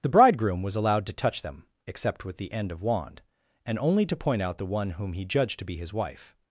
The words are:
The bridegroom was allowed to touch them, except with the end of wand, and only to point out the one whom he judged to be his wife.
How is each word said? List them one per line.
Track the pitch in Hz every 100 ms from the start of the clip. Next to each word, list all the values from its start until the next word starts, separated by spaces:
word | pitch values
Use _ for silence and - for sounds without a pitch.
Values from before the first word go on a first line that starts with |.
The | 139
bridegroom | 175 254 151 107 90
was | 98
allowed | 104 107 107 101
to |
touch | - 123 -
them, | 85 67 - _
except | - - 110 -
with | 95 -
the | 98
end | 110 101
of | 82
wand, | 104 107 69 - _ _ _ _
and | - 117
only | 147 202 208
to |
point | 160 151 117
out | 92 87
the |
one | 95 104 101
whom | 82 101
he | 87
judged | 92 139 123 -
to |
be | 92 82
his | 85
wife. | 104 87 - - _ _